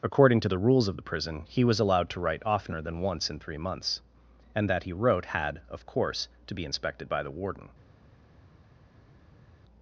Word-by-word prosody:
According 130 -5 +7
to 105 - +1
the 95 - +1
rules 125 +4 +5
of 95 -6 -3
the - - -11
prison, 80 -1 -5
he 125 - +2
was 115 -3 +5
allowed 95 -5 +4
to 90 - -6
write 80 -2 -1
oftener 100 -6 -1
than 85 +1 -7
once 100 -1 0
in 75 0 -9
three 80 -1 -10
months, 90 +2 -3 0.5
and 105 -2 +1
that 90 -1 +1
he 90 - -7
wrote 100 -2 +2
had, - - -2
of - - -13
course, 65 0 -2 0.2
to - - -8
be - - -5
inspected - - -5
by - - 0
the 70 -1 -8
warden. 90 +5 -8
90 Hz, 190 wpm, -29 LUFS, 80-105 Hz, 0.5 s, According